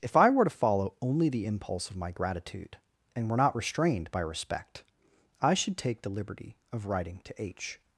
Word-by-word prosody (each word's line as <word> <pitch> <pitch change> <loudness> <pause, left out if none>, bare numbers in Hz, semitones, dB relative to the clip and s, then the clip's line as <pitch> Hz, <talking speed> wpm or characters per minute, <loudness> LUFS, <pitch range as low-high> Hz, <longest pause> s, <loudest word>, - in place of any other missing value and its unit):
"If - - +1
I 225 - +11
were 255 -3 +6
to - - +3
follow 100 -2 +1
only 150 +6 +2
the 120 -7 -3
impulse 100 -3 -4
of 100 - -11
my 85 -1 -5
gratitude 90 0 -6 0.4
and 115 -2 -2
were 115 - 0
not 135 -2 +5
restrained 115 - 0
by 90 - -2
respect, 80 -1 -6 0.6
I 180 - +6
should 190 +1 +1
take 120 -2 -3
the - - -5
liberty 105 +2 -9 0.2
of 115 -4 -6
writing 95 -2 -4
to - - -13
H. - - -8
105 Hz, 195 wpm, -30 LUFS, 95-130 Hz, 0.6 s, I